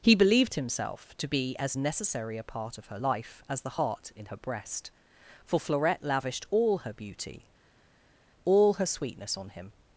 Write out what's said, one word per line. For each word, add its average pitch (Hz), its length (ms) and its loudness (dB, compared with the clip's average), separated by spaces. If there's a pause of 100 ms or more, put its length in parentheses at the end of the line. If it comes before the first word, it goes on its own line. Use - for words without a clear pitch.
He 226 140 8
believed 208 400 6
himself 117 600 -6
to 160 100 -4
be 131 320 -2
as 139 180 -2
necessary 117 600 -4
a 110 60 -10
part 113 360 -10
of - 80 -20
her 104 100 -10
life 113 540 -4
as 139 140 -6
the - 180 -6
heart 123 360 -2
in 104 120 -14
her 101 120 -10
breast, - 540 -8 (540)
for 165 160 0
Florette 151 420 0
lavished 135 480 -2
all 214 280 2
her 107 140 -8
beauty, - 540 -12 (960)
all 202 320 6
her 190 120 0
sweetness - 500 -6
on 95 140 -10
him. 95 220 -14 (240)